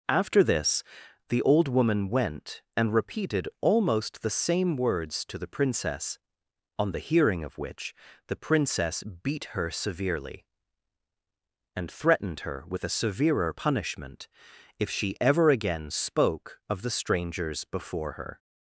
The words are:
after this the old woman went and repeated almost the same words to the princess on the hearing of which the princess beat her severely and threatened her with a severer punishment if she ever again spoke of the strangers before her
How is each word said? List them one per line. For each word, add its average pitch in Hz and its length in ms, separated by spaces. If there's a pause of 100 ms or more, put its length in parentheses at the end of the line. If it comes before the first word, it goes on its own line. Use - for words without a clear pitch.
after 180 340
this 85 400 (460)
the 120 140
old 151 260
woman 113 400
went 95 520 (140)
and 113 180
repeated 110 540 (140)
almost 156 600
the 110 80
same 175 460
words 98 480
to - 140
the 82 100
princess 117 720 (580)
on 104 140
the 78 80
hearing 131 420
of 76 160
which - 380 (320)
the - 80
princess 139 680
beat 101 500
her 85 160
severely 82 760 (1300)
and 87 160
threatened 104 500
her 71 260
with 90 160
a 85 140
severer 107 560
punishment 87 760 (500)
if 104 100
she - 300
ever 151 300
again 87 420
spoke - 760
of 98 120
the 117 80
strangers 87 760
before 78 480
her - 280 (220)